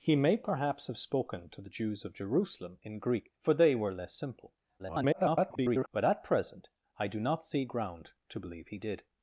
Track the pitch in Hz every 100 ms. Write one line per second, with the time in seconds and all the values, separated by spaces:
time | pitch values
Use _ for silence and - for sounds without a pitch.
0 | - 147 143 214 - 147 143 - - 113
1 | - 139 123 90 87 - 95 - 110 104
2 | 98 - 98 147 202 - 87 90 107 107
3 | 123 120 - _ - 151 165 123 104 92
4 | 90 - 143 - - _ _ _ 95 98
5 | 135 - 170 160 190 - 123 131 127 107
6 | 120 208 - 113 - 92 - _ _ -
7 | 104 107 120 160 - 143 127 120 101 85
8 | 80 _ _ 107 87 85 76 104 110 95
9 | _ _